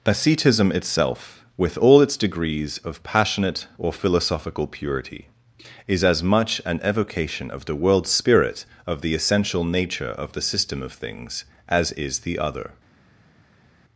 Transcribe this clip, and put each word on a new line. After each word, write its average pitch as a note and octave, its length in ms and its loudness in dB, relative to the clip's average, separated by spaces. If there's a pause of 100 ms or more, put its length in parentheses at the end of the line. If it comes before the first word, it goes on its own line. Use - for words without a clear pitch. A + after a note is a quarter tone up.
Ascetism A2+ 680 2
itself, - 720 -4 (140)
with F2 200 0
all C#3 240 10
its C#3+ 160 0
degrees D#2+ 680 -4
of E2 200 -10
passionate G2+ 720 -2
or E2 160 -4
philosophical E2+ 760 -2
purity, - 580 -8 (640)
is F#2+ 160 2
as E2 180 4
much G#2 420 2
an E2+ 200 -4
evocation F#2 680 -4
of C#2+ 140 -12
the D#2 100 -4
world F2+ 320 2
spirit - 580 2 (220)
of D#2+ 140 -6
the D#2+ 120 -2
essential F#2 520 0
nature F2 460 -2
of C2+ 220 -10
the - 80 -8
System - 420 -4
of B1+ 100 -12
Things A1+ 520 -14 (220)
as E2+ 240 0
is C#2 300 -6
the E2+ 180 -6
other. C2 360 -6 (1200)